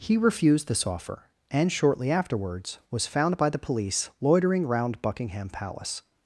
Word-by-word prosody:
He 220 0 +2
refused 155 -10 +4
this 115 -4 +1
offer, 90 -2 -8 0.2
and 160 +6 +2
shortly 140 -6 +2
afterwards 105 - -2
was 120 -2 -1
found 165 +5 +1
by 150 0 +3
the 150 - -5
police 105 -8 -1
loitering 180 +5 +4
round 120 -3 -1
Buckingham 105 -2 -5
Palace. 95 - -7
140 Hz, 155 wpm, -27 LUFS, 110-165 Hz, 0.2 s, refused